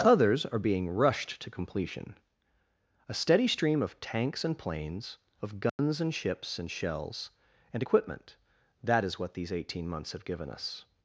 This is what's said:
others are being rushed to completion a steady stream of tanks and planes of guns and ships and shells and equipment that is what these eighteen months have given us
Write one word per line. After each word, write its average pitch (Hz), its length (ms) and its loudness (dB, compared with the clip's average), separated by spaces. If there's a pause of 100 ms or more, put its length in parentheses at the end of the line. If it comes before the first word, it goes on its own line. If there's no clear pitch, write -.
others 147 440 6
are 120 100 -2
being 95 320 2
rushed 120 540 0
to - 80 -10
completion - 640 -6 (880)
a - 60 -10
steady 202 340 4
stream 156 360 2
of - 180 -4
tanks 123 460 -2
and 160 120 -2
planes 80 600 -6 (240)
of 101 180 -8
guns 147 400 0
and 160 140 0
ships - 440 -4
and 85 120 -6
shells - 580 -6 (460)
and 110 80 0
equipment - 560 0 (480)
that 113 220 4
is 87 120 -4
what 90 160 -6
these 90 200 -6
eighteen 85 340 -6
months 80 240 -6
have - 140 -12
given 80 240 -6
us - 360 -10 (180)